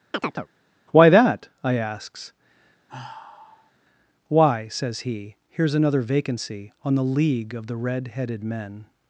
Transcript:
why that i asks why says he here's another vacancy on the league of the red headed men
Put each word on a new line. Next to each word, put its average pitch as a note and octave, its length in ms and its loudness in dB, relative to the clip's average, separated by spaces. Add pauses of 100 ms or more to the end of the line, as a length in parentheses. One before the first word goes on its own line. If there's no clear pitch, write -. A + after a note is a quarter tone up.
(920)
why D#3+ 200 10
that F3+ 380 4 (140)
i B2+ 120 0
asks G#2+ 580 -8 (2000)
why C3 400 2
says A#2 320 -8
he G#2+ 360 -8 (140)
here's D3+ 240 -2
another D3 260 2
vacancy A2+ 720 -6 (100)
on C#3 120 0
the C3 100 0
league C3 480 0
of A2 140 -10
the A#2+ 100 -8
red B2 320 -6
headed A2+ 340 -8
men G#2+ 440 -8 (220)